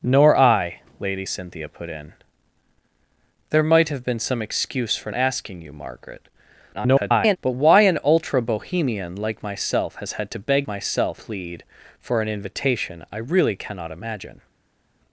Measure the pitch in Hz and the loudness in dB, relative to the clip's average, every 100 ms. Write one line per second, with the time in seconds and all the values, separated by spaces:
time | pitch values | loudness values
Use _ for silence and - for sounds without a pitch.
0 | 127 135 151 131 131 107 87 - _ _ | 4 6 6 8 6 6 0 -8 _ _
1 | 98 95 95 - 90 85 76 - 85 78 | -4 -2 -4 -6 -8 -8 -10 -8 -8 -8
2 | 76 - _ _ _ _ _ _ _ _ | -12 -18 _ _ _ _ _ _ _ _
3 | _ _ _ _ _ 156 156 165 160 139 | _ _ _ _ _ 0 4 4 4 -2
4 | 127 117 - 123 107 - - 131 113 - | -4 -4 -2 -4 -2 -6 -4 -4 -2 -4
5 | 107 113 131 - - 92 78 73 67 62 | -4 -2 -2 -2 -10 -12 -12 -12 -12 -12
6 | - 55 _ _ _ _ _ - 123 135 | -16 -16 _ _ _ _ _ -2 4 4
7 | 101 113 107 95 127 127 147 190 202 165 | 4 2 2 0 -2 2 6 6 6 2
8 | 143 165 - 131 117 107 - 180 143 107 | 2 2 2 0 0 -4 -2 -2 0 -2
9 | 87 92 107 110 104 98 - 120 90 - | -6 -4 -6 -4 -8 -6 -2 0 -2 -6
10 | 101 - 104 107 104 139 139 101 - - | -10 -6 -6 -6 0 0 0 -6 -4 -2
11 | 101 85 - 101 87 85 - - - _ | -2 -4 -8 -8 -8 -10 -14 -20 -20 _
12 | - 120 110 107 98 - 139 120 - 85 | -2 -2 0 -4 -6 -2 -2 0 -4 -10
13 | - 107 123 185 135 98 - 95 82 80 | -10 -10 0 2 2 0 -8 -8 -8 -8
14 | 113 107 69 50 _ _ _ _ _ _ | -8 -8 -12 -18 _ _ _ _ _ _
15 | _ | _